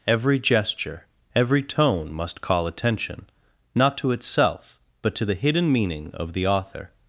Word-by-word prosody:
Every 130 +5 +3
gesture, 115 -4 0 0.3
every 125 +4 +4
tone 135 - +1
must 85 +2 -6
call 85 -3 +1
attention, 110 +6 -3 0.5
not 135 +3 +4
to 130 -2 0
itself, 120 - 0 0.2
but - - 0
to 110 - -1
the 100 - 0
hidden 150 - +2
meaning 85 - -1
of 85 -1 -7
the 95 +2 -2
author. 95 0 -2
110 Hz, 150 wpm, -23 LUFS, 90-135 Hz, 0.5 s, every